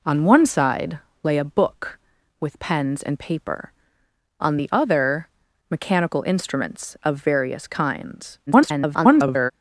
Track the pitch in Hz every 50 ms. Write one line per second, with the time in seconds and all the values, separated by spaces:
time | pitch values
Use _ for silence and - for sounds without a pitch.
0 | _ 160 147 147 156 180 240 320 330 - - 156 143 131 - - - - 165 -
1 | _ _ _ _ - 156 151 147 143 147 _ 208 190 - - _ - - - _
2 | _ _ _ _ _ _ _ _ 156 147 - - - - 170 151 139 135 139 143
3 | - - 147 - - - 175 156 _ - - - - - _ _ _ _ _ _
4 | _ _ _ _ _ _ _ _ - 156 151 147 143 - - 226 302 240 165 143
5 | 131 135 139 160 160 _ _ _ _ _ _ _ _ _ 175 - - - 190 180
6 | 170 165 - 143 - - 185 185 - - - 139 104 80 - - - - - -
7 | - 151 143 143 - 151 143 139 131 127 131 - - - - - 156 139 - -
8 | - - - - - - - _ _ 139 151 254 320 - 151 143 143 151 143 -
9 | 160 240 302 311 139 135 127 131 127 127 _ _